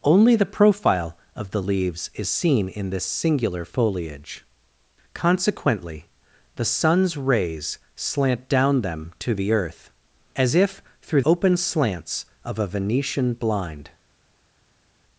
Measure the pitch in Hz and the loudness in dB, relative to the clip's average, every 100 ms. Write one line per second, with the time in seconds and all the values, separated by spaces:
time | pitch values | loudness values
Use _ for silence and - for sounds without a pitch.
0 | 147 185 226 226 202 - 208 196 - 92 | 6 6 6 4 0 4 4 6 2 0
1 | 85 - _ - 98 107 95 98 92 82 | -2 -10 _ -12 -4 -4 0 0 0 -4
2 | - - 98 - 170 127 92 104 98 92 | -10 -8 -6 -2 2 2 0 -4 -4 -4
3 | - - 165 147 110 87 85 - 113 95 | -6 -2 0 0 0 -4 -4 0 0 0
4 | 80 73 76 - _ _ _ _ _ _ | -6 -10 -14 -18 _ _ _ _ _ _
5 | _ - 170 180 - - 147 107 85 78 | _ -4 0 2 0 0 -2 -2 -4 -12
6 | - _ _ _ _ - 117 - 160 175 | -14 _ _ _ _ -6 -4 0 2 2
7 | 185 147 135 117 87 80 76 - _ - | 2 -2 0 0 0 -4 -10 -12 _ -12
8 | - - 135 127 - 131 139 139 98 80 | -6 0 0 0 0 0 2 2 0 -6
9 | 80 - - 101 98 110 85 - - _ | -10 -8 -4 -2 0 0 0 -8 -20 _
10 | _ _ _ - 127 156 196 - _ _ | _ _ _ -2 2 2 0 -2 _ _
11 | - 147 127 170 190 180 - 165 120 87 | -2 0 2 2 2 0 0 0 0 -2
12 | - - - _ - 101 101 98 98 127 | -8 -12 -12 _ -8 -4 -2 -2 0 -2
13 | 139 - 127 120 113 104 87 73 73 _ | -2 -2 -2 -2 -2 -2 -4 -10 -16 _
14 | _ _ _ _ _ _ _ _ _ _ | _ _ _ _ _ _ _ _ _ _
15 | _ | _